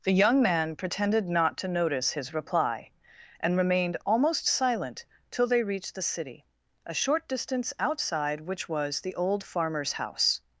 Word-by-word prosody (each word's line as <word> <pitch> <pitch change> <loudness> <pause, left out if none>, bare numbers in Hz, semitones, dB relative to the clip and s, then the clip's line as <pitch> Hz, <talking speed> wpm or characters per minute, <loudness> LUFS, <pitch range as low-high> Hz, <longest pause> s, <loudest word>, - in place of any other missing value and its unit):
The 190 - +2
young 210 +8 +6
man 160 -8 +2
pretended 205 +2 0
not 165 -2 +2
to 185 - -3
notice 160 -8 +1
his 145 0 -6
reply, 155 -1 -1 0.5
and 175 +2 +1
remained 180 -1 +2
almost 275 +10 +2
silent 255 -3 +1 0.2
till 245 - +1
they 245 0 +3
reached 200 -4 -4
the 190 - -8
city, 160 -8 -4 0.4
a 165 - -6
short 315 - +1
distance 260 0 -2
outside 155 - -1
which 185 +4 -6
was 150 -3 -2
the 185 - -6
old 195 +3 -1
farmer's 160 -6 -2
house. - - +2
185 Hz, 160 wpm, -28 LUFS, 160-225 Hz, 0.5 s, young